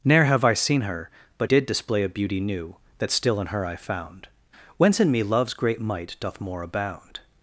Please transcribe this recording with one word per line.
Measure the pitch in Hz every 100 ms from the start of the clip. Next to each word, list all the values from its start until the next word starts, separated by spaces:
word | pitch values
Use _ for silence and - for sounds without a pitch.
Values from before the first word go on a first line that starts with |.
Ne'er | 135 160
have | 143 135
I | 120
seen | 113 - 143
her | 101 85 82 _ _ _
but |
did | 113 135
display | 135 - - 104
A | 98
beauty | 101 101 98
new | 101 95 82 - _ _
that | 107
still | - 127 104
in | 98
her | 104
I | 90 87
found. | - 92 82 95 - _ _ - - _
Whence | 185 196
in | 190
me | 120
Love's | 104 113 123
great | - 120 113
might | 110 92 87 -
doth | 98 -
more | 98 90
abound. | 87 104 101 87 - - _ _